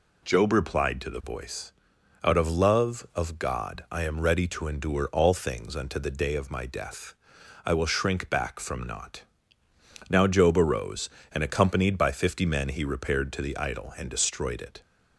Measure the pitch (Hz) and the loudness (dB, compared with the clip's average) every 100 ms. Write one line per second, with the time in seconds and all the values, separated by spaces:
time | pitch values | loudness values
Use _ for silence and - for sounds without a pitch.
0 | _ _ - 92 104 110 82 73 69 64 | _ _ 2 4 6 4 4 0 0 -2
1 | - 62 - 58 57 - - _ _ _ | -8 -10 -8 -10 -10 -12 -14 _ _ _
2 | _ _ 82 85 80 85 98 110 120 120 | _ _ 2 4 2 4 4 4 2 -4
3 | - - 82 78 73 62 50 50 - 85 | -8 -4 -4 -4 -4 -4 -6 -12 -8 -4
4 | 80 80 82 85 87 - 80 73 78 71 | -4 0 2 2 0 -4 -6 -4 -4 -2
5 | 69 76 82 90 - 60 55 73 69 - | -2 4 4 4 -2 -8 -8 -8 -6 -4
6 | 69 69 73 73 69 67 64 50 50 - | -6 -2 -2 -2 -4 -8 -8 -10 -10 -12
7 | - _ _ - - - - 82 80 - | -18 _ _ -20 -20 -10 -2 0 2 0
8 | 98 92 - 69 64 - - 65 60 53 | 0 -2 -2 -2 -2 -8 -8 -6 -6 -10
9 | - - _ _ _ _ _ _ _ - | -12 -18 _ _ _ _ _ _ _ -20
10 | - 95 98 95 87 90 82 57 50 53 | 0 4 6 8 8 6 4 2 -2 -8
11 | - - - 76 76 - 95 92 95 95 | -12 -14 -8 -4 -2 2 4 4 2 2
12 | 71 67 92 - 90 73 69 71 71 69 | 0 2 -2 0 0 0 -2 -4 -4 -4
13 | - 67 67 - 69 - 73 58 65 - | -2 -2 -2 -4 -6 -4 -6 -6 -10 -10
14 | - - - - 67 58 50 - _ _ | -8 -2 -2 -2 -4 -4 -10 -16 _ _
15 | _ | _